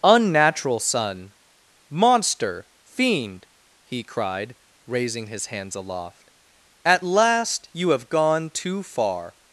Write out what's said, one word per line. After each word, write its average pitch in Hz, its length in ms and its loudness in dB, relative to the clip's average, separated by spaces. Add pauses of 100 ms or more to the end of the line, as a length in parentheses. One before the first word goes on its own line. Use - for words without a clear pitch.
"Unnatural 156 760 4
son! 98 560 -4 (540)
monster! 160 800 0 (160)
fiend!" 131 640 -2 (360)
he 123 200 -8
cried, 104 520 -6 (320)
raising 117 400 -4
his 104 200 -10
hands 95 280 -10
aloft; 92 560 -10 (540)
"at 180 200 2
last 220 720 0
you 175 180 -2
have 123 200 0
gone 160 400 2
too 190 320 -6
far. 92 540 -4 (160)